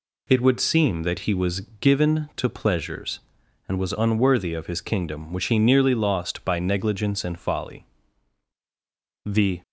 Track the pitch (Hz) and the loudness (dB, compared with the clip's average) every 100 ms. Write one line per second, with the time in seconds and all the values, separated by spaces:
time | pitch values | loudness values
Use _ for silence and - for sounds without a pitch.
0 | _ _ _ 127 127 123 - 165 147 82 | _ _ _ 4 4 2 0 2 2 0
1 | 82 87 - 95 90 87 - - 139 139 | -2 -2 -2 0 0 -2 -10 0 2 4
2 | 151 156 147 - 120 - 107 85 76 - | 2 0 -4 -4 -6 -2 0 0 -4 -10
3 | - - _ _ _ _ - 95 92 90 | -10 -12 _ _ _ _ -6 -4 -2 0
4 | 113 113 131 127 92 82 80 85 - 104 | 0 2 2 2 0 -6 -6 -8 -2 -2
5 | 82 78 80 92 - 110 113 135 135 120 | -2 -6 -6 -6 0 2 4 4 4 0
6 | 104 92 85 - - 87 90 101 107 101 | 0 -2 -4 -6 -4 -2 0 0 -2 -2
7 | 104 101 90 85 - 78 78 - _ _ | -2 -2 -6 -4 -4 -4 -6 -16 _ _
8 | _ _ _ _ _ _ _ _ _ _ | _ _ _ _ _ _ _ _ _ _
9 | _ _ 104 101 101 87 _ | _ _ -2 2 2 0 _